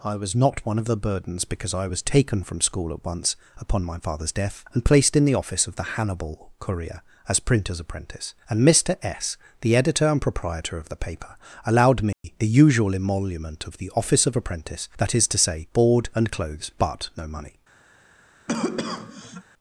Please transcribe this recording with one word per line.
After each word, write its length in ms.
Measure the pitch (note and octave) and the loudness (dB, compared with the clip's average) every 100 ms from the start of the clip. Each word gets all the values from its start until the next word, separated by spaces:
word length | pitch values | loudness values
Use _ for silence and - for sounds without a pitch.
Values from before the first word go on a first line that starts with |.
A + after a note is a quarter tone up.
I 120 | G#2 | -6
was 180 | G#2 G2+ | -6 -2
not 320 | A#2 C3+ - | 2 2 0
one 140 | A#2 G#2+ | -4 -4
of 60 | |
the 120 | A2 A2 | -2 -2
burdens, 480 | G#2+ G2 F2+ F2+ | -2 -4 -6 -8
because 300 | - - F#2+ | -6 -6 -6
I 120 | F#2 F#2+ | -4 -4
was 160 | F#2 | -4
taken 420 | - C#3+ C3+ G#2 | 2 4 4 -2
from 180 | E2+ E2+ | -4 0
school 320 | - F#2+ E2 | 0 2 -6
at 100 | D2 | -6
once, 320 | F2 E2+ - - - - | -6 -4 -6 -6 -14 -16
upon 260 | - G#2 | -2 0
my 140 | F2 E2 | 0 -4
father's 340 | - D2+ D#2 | -6 -4 -6
death, 320 | - G2+ - - | -4 -4 -6 -4
and 120 | B2 - | -2 6
placed 300 | C#3+ - D3+ | 6 6 4
in 100 | C#3+ | 4
the 80 | |
office 340 | A2+ - F#2 - | 2 -2 -4 -4
of 80 | - | -4
the 240 | F#2+ - | -6 -2
Hannibal 520 | G#2+ F2+ D#2+ D#2 - - | -2 -2 -6 -8 -16 -12
"Courier," 440 | - F2+ E2 - _ _ - | -6 -6 -6 -12 _ _ -4
as 140 | G#2 | -2
printer's 400 | - A#2+ F#2+ E2+ | 2 0 0 -8
apprentice, 520 | E2 E2 - - - - - | -8 -12 -12 -12 -14 -14 -4
and 140 | A2 | 4
Mister 320 | C#3 D#3+ - F#3 | 6 6 2 -4
S, 340 | G2+ - - - - _ | -4 -6 -8 -10 -16 _
the 160 | A2+ A#2 | 2 2
editor 300 | C#3 - D#3 | 2 2 2
and 160 | D3+ | 2
proprietor 560 | - - F2 E2 - E2+ | 0 -4 -6 -6 -8 -10
of 100 | D2+ | -10
the 80 | - | -8
paper, 400 | - E2 - - - - - | -8 -8 -14 -18 -20 -10 2
allowed 360 | A#2 B2 A2+ | 6 6 4
me 320 | G#2 - - _ | 0 -4 -12 _
the 100 | A2 | 4
usual 480 | A#2+ D3+ A#2 G2+ F#2+ | 8 8 6 0 0
emolument 720 | G2 G2 G2 E2+ D#2+ D#2 - | -2 -2 -4 -6 -10 -10 -14
of 80 | - | -12
the 140 | F2+ | -4
office 360 | - - D3+ C#3+ | -4 2 2 2
of 120 | A#2+ | 0
apprentice 500 | - E2 - - - - | -4 -8 -8 -12 -12 -4
that 140 | G2+ | 0
is 140 | A#2+ - | 2 2
to 100 | - | 2
say 300 | - D#2+ D#2+ | 0 -2 -2
board 340 | - A#2 A#2+ A#2 A2+ | 2 4 4 0 -2
and 160 | A2+ | -2
clothes, 400 | - D#2+ D2+ - _ | -2 -6 -8 -12 _
but 320 | F2+ C2 - - | -2 -2 -12 -12
no 100 | D#2 | -12
money. 320 | D2+ C#2+ _ _ _ _ _ _ _ _ _ - - - - - - - - - F3 _ _ | -12 -14 _ _ _ _ _ _ _ _ _ -8 -4 -4 -4 -8 -10 -14 -20 -20 -20 _ _